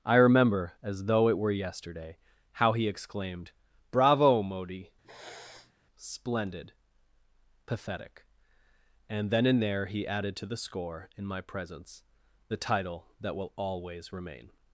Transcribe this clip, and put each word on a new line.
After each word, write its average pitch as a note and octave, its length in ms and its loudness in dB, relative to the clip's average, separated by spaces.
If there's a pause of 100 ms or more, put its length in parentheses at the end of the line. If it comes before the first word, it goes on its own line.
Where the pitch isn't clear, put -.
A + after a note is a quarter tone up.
I A#2 120 4
remember, B2 640 8
as G2 240 -6
though A2+ 240 6
it G2+ 80 2
were G#2 140 0
yesterday, F2 640 -6 (340)
how A#2 200 2
he A2+ 160 0
exclaimed: F#2 640 -8 (400)
'Bravo, C3+ 520 6
Modi, F#2 500 -8 (1040)
splendid! G2+ 800 -8 (960)
Pathetic!' - 580 -10 (840)
And G#2 220 -2
then A2+ 160 4
and B2+ 160 4
there G2 240 0
he G2+ 220 -6
added G2+ 300 -4
to G#2 100 -10
the A2 100 -8
score, E2+ 580 -10
in G2+ 120 -10
my F#2+ 140 -8
presence, F2 600 -12 (460)
the G#2+ 100 -4
title F#2 480 -4 (140)
that F#2 160 -6
will F#2+ 200 -8
always F2 560 -8
remain." E2+ 380 -14 (240)